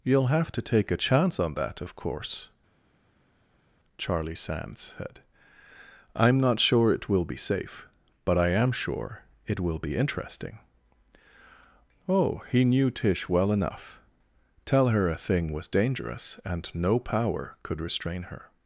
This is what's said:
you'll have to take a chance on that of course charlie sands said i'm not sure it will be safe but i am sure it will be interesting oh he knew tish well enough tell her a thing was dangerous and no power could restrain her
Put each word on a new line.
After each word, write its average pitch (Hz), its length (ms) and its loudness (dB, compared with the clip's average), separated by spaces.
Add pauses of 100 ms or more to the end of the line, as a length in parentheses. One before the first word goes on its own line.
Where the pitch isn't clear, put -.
you'll 131 240 4
have 160 260 0
to 120 100 -2
take 110 260 2
a 85 80 0
chance 156 420 2
on 82 160 0
that 67 240 -4
of - 160 -10
course - 540 -8 (1500)
charlie 82 400 -4
sands - 640 -8
said - 220 -12 (960)
i'm 123 240 4
not 123 200 2
sure 117 340 4
it - 160 -2
will 92 160 2
be 73 120 -6
safe - 500 -4 (360)
but 90 140 2
i 87 140 4
am 117 200 2
sure - 520 -6 (240)
it 101 120 -2
will 85 200 -2
be 73 180 -4
interesting - 600 -4 (1500)
oh 185 440 2
he 127 140 4
knew 127 260 4
tish - 400 0
well 92 200 4
enough - 480 -2 (680)
tell 135 220 4
her 104 200 4
a 80 80 -2
thing 85 360 0
was 78 140 -4
dangerous 101 800 -2
and 87 300 -4
no 92 240 2
power 107 640 -2
could 78 180 -6
restrain 85 420 -4
her - 280 -14 (140)